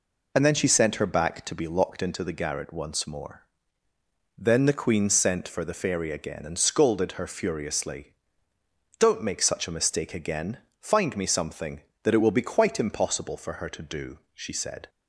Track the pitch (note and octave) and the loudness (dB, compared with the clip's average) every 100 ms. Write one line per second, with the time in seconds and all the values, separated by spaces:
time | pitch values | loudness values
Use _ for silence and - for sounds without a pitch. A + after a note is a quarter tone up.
0 | _ _ _ C3+ D3 D3 C#3 - A2 - | _ _ _ 2 2 4 2 4 4 2
1 | G2+ E2+ E2 - - E2 E2 E2+ F2+ - | 0 2 0 -2 -12 -8 -2 2 0 0
2 | F#2 E2+ F2+ E2 D#2+ C#2+ C#2+ E2 D2+ D#2 | -4 -2 -6 -4 -4 -4 -6 -8 -6 -6
3 | - D2 C#2+ - _ _ _ _ _ _ | -6 -8 -12 -14 _ _ _ _ _ _
4 | _ _ _ - G2 A#2+ C#3 C#3+ - G#2+ | _ _ _ -2 4 6 6 2 2 4
5 | G2+ - G2+ F2+ - - E2 E2 G2 F2 | 4 4 2 0 -4 -6 -6 -4 -2 -2
6 | D#2+ D2+ - D2+ D2+ E2+ - - C#3 G2 | -2 -6 -8 -10 -10 0 2 6 4 4
7 | F2+ - F2 - G2 D#2+ D2 - - C#2 | -2 -4 -8 -4 -4 -4 -4 -6 -6 -10
8 | C#2 _ _ _ _ _ _ _ _ _ | -14 _ _ _ _ _ _ _ _ _
9 | A3+ F#3+ G#2+ F2 - - - D#2+ - - | 4 4 -4 0 0 0 -4 -2 -2 -2
10 | D#2+ F2+ D#2 D#2 E2+ A#2+ _ _ - G#3+ | -6 -8 -6 -4 -4 -8 _ _ 2 2
11 | E3+ G#2 F#2 - D#2+ - D#2+ C#2+ _ _ | 2 -2 -2 0 -2 -6 -8 -10 _ _
12 | A2+ A2+ A2 G#2+ - - A3 - A2 - | 2 4 4 2 0 2 2 2 -4 -2
13 | F#2 - E2+ D2+ - D#2+ E2+ - D#2 D#2 | -2 -2 -6 -8 -8 -8 -8 -10 -10 -8
14 | C2 C#2 _ - - - - C2 - _ | -8 -12 _ -14 -8 -6 -6 -10 -16 _